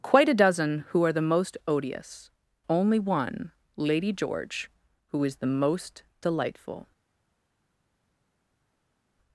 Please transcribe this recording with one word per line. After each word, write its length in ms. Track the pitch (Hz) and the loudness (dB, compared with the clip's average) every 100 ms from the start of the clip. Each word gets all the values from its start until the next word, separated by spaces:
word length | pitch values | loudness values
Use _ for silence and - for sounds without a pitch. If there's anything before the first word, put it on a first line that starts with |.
"Quite 280 | - 262 302 | 6 6 6
a 40 | |
dozen 460 | 220 196 175 151 151 - | 6 4 4 -2 -2 -2
who 160 | 180 | 0
are 80 | 165 | 2
the 80 | 156 | 2
most 380 | 160 165 185 - - | 2 2 0 -8 -2
odious, 640 | 147 131 - - - - _ _ _ - | -2 -2 -10 -14 -20 -20 _ _ _ -2
only 320 | 165 202 220 | 0 2 2
one, 520 | 196 170 120 - 165 _ _ - | 0 -2 -2 -6 -12 _ _ -6
Lady 340 | 151 156 196 | -2 0 -2
George, 580 | 196 151 82 - - - _ _ _ _ | -4 -4 -4 -8 -12 -12 _ _ _ _
who 180 | 147 | -2
is 140 | 143 135 | -2 -2
the 80 | 131 | -4
most 560 | 135 143 180 - - _ _ | 0 0 -2 -8 -20 _ _
delightful." 680 | 175 160 123 - - - - _ _ _ _ _ _ _ _ _ _ _ _ _ _ _ _ _ _ _ _ _ _ _ _ | -4 -2 -4 -6 -14 -14 -14 _ _ _ _ _ _ _ _ _ _ _ _ _ _ _ _ _ _ _ _ _ _ _ _